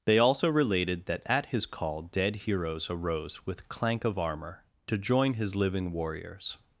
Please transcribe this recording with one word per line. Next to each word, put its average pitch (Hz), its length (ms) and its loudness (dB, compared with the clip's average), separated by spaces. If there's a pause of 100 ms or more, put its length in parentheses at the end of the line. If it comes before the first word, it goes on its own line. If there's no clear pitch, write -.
They 110 120 6
also 131 320 6
related 92 560 2
that 87 220 -4
at 135 200 0
his 110 200 -2
call 78 340 -4
dead 95 460 -2
heroes 82 420 -2
arose 82 560 -4
with - 240 -8
clank 117 340 -2
of 107 140 0
armor, 80 460 -4 (240)
to 110 100 0
join 127 380 2
his 104 200 -2
living 95 360 2
warriors. 85 680 -6 (220)